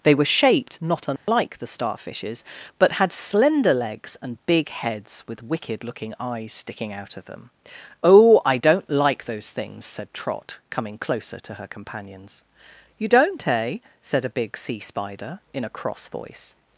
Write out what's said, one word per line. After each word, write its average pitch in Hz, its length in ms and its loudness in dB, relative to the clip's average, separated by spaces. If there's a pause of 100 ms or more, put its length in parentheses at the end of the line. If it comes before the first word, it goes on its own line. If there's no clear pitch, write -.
They 151 120 8
were 143 100 2
shaped - 560 2
not 165 260 -2
unlike - 520 -2
the 123 80 -8
starfishes, - 760 -6 (360)
but - 140 6
had 185 180 0
slender 240 640 4
legs 117 480 -2
and 120 240 -10
big 165 240 2
heads - 580 -6
with 117 160 -10
wicked 117 400 -6
looking 113 360 -10
eyes 117 320 -6
sticking - 400 -4
out 98 260 -12
of 92 80 -16
them. - 260 -18 (500)
"Oh, 208 420 10
I 135 140 2
don't 156 340 2
like 143 360 2
those 107 260 -6
things!" 104 340 -10
said - 280 -4
Trot, - 480 -8 (100)
coming 107 280 -8
closer 107 420 -6
to - 140 -14
her 98 120 -14
companions. 98 760 -12 (520)
"You 214 120 -4
don't, 285 360 4
eh?" 123 340 -2 (220)
said 131 240 -2
a 123 120 -6
big 113 200 -4
Sea 113 220 -2
Spider 101 600 -8 (120)
in 127 120 -6
a - 100 -10
cross - 320 -8
voice. - 480 -10 (220)